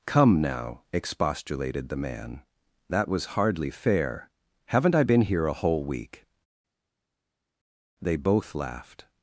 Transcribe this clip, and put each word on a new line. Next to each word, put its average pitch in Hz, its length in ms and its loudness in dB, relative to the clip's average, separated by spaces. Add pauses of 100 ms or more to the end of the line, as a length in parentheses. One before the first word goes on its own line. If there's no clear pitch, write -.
"Come 120 360 6
now," 60 400 -4 (100)
expostulated 69 960 -4
the 69 60 -6
man. 64 460 -8 (480)
"That 101 180 0
was - 300 -4
hardly 92 320 0
fair. 76 600 -2 (360)
Haven't 160 300 2
I 151 80 4
been 120 220 4
here 85 240 0
a 76 60 0
whole 80 300 0
week?" 65 420 -8 (1800)
They 85 140 0
both 98 380 0
laughed. 64 520 -10 (160)